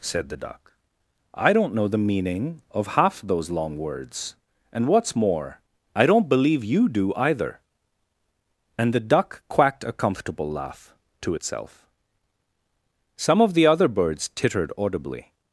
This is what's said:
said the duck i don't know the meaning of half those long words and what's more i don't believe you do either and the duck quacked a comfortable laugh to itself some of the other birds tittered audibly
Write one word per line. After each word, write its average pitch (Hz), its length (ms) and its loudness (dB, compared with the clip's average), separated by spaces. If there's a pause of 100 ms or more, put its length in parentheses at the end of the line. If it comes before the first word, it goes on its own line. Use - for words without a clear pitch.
said 76 280 -6
the 73 80 -12
duck - 360 -16 (600)
i 175 200 2
don't 208 200 0
know 107 140 0
the 101 100 0
meaning 104 720 -2
of 104 240 -4
half 180 260 2
those 85 280 -4
long 80 280 -4
words 67 580 -10 (380)
and 117 140 -2
what's 214 280 2
more 82 460 -2 (340)
i 113 100 6
don't 196 220 4
believe 131 360 2
you 175 260 0
do 98 260 0
either 123 460 -4 (1160)
and 117 180 0
the 123 60 2
duck 143 480 2
quacked - 340 2
a - 80 -6
comfortable 87 580 -4
laugh 69 460 -10 (280)
to 85 120 -2
itself - 540 -8 (1300)
some 170 240 2
of 214 140 4
the 165 140 6
other 160 200 4
birds 87 420 -2
tittered 95 460 -2
audibly 73 580 -6 (180)